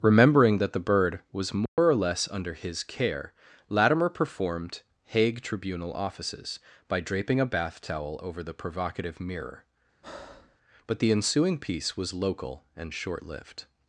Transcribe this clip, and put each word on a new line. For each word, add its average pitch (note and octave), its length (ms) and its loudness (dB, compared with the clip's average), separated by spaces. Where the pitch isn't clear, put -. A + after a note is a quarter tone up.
Remembering A#2 560 8
that G2 160 0
the G2 60 0
bird F#2 400 2
was G2 220 -4
more A#2 340 2
or D#3 80 6
less F2 360 0
under F2 240 -6
his E2+ 280 -8
care E2+ 500 -4
Latimer C3+ 400 4
performed F2 720 -4
Hague A#2 360 2
Tribunal F2+ 520 -6
offices - 680 -8
by F#2 120 0
draping G2+ 400 0
a C3+ 60 2
bath E2+ 360 -4
towel D2+ 420 -6
over F2 200 -8
the D#2+ 100 -8
provocative F2 680 -6
mirror, F2 440 -8
but A2 140 -4
the A2+ 120 4
ensuing D3 460 2
peace - 380 -6
was F#2 180 -6
local F2+ 500 -4
and D#2+ 180 -10
short - 320 -8
lived. - 380 -14